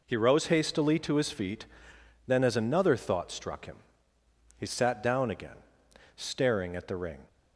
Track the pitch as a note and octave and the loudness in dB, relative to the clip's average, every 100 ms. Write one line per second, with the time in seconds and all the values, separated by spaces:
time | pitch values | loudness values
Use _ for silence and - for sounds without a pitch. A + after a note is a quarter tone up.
0 | _ A#2 A#2 D3+ - D#3+ D3+ - D3 D#3+ | _ 2 4 4 4 2 2 0 2 2
1 | - D3 D3 - F#2+ A2 - - - - | 2 0 0 -4 -6 -6 -12 -20 -20 -20
2 | - _ - C3 B2+ A2+ A2 D#3+ F#3+ A#2+ | -20 _ 0 2 4 2 0 2 4 2
3 | - F#2 D#2+ - F2+ D2 - B1 _ _ | 0 -2 -2 -10 -10 -10 -12 -18 _ _
4 | _ _ _ _ _ - G#2 - B2 A#2 | _ _ _ _ _ -12 -10 0 0 2
5 | A#2+ B2+ B2 F2 D#2+ - - _ _ - | 0 0 0 -4 -10 -18 -20 _ _ -20
6 | - - - - C3 G#2+ F2+ F2 - F#2 | -20 -14 -12 0 2 2 -2 -6 -6 -6
7 | F2 C2+ C2 _ _ | -6 -10 -20 _ _